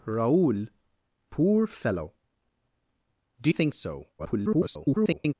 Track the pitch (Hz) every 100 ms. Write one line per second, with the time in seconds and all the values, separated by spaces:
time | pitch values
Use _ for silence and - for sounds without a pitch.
0 | - 110 117 170 165 104 107 _ _ _
1 | _ _ _ - 175 214 220 - 120 90
2 | 78 _ _ _ _ _ _ _ _ _
3 | _ _ _ _ 147 160 156 - 90 69
4 | - - - 113 101 151 - - - 165
5 | 214 - 151